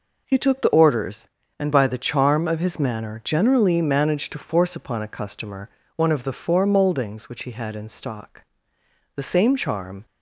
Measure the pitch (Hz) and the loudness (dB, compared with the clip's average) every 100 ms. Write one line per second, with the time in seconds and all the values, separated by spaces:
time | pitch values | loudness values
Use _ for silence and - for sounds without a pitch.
0 | _ _ _ 262 277 262 - 160 160 120 | _ _ _ 0 2 2 4 6 6 4
1 | 87 101 - _ _ _ 147 139 135 127 | -4 -8 -18 _ _ _ 2 4 4 0
2 | - 143 139 151 165 160 175 - 135 113 | -2 2 2 2 0 0 -2 0 -2 -2
3 | 110 110 - 156 220 262 202 170 156 139 | -6 -8 -2 0 2 4 2 2 2 2
4 | 151 147 - 151 - 165 175 - - 113 | 2 -2 -6 -12 -2 0 0 -4 -6 -6
5 | 107 - 104 - 107 98 101 _ _ - | -6 -6 -8 -8 -10 -10 -12 _ _ -2
6 | 160 147 131 - - 180 202 196 190 143 | 0 0 -2 -6 0 2 4 4 2 0
7 | 107 107 - 123 127 110 110 107 107 - | -4 -8 -12 -12 -10 -8 -8 -6 -10 -10
8 | 127 107 - - _ _ _ _ _ _ | -10 -10 -14 -20 _ _ _ _ _ _
9 | _ - - 180 226 269 156 104 92 95 | _ -10 -2 2 2 2 -2 -4 -6 -14
10 | - _ | -18 _